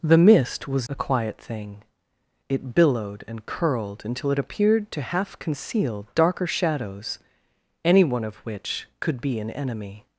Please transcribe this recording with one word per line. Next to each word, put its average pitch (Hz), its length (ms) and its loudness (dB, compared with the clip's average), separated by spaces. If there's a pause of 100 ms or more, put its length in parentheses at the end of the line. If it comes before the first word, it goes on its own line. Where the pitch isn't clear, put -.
The 160 140 6
mist 170 500 6
was 135 220 -2
a 143 60 -4
quiet 117 420 -2
thing; 104 460 -10 (640)
it 135 260 -4
billowed 117 540 2
and 113 180 -8
curled 113 600 -4
until 123 260 -4
it 143 80 0
appeared 208 540 0
to 151 80 -6
half 180 380 -4
conceal 135 760 -4
darker 170 320 2
shadows, 123 720 -4 (640)
any 180 220 6
one 123 180 -2
of 107 220 -8
which - 420 -8 (140)
could 135 180 -2
be 123 200 -2
an 107 120 -4
enemy. 107 540 -8 (140)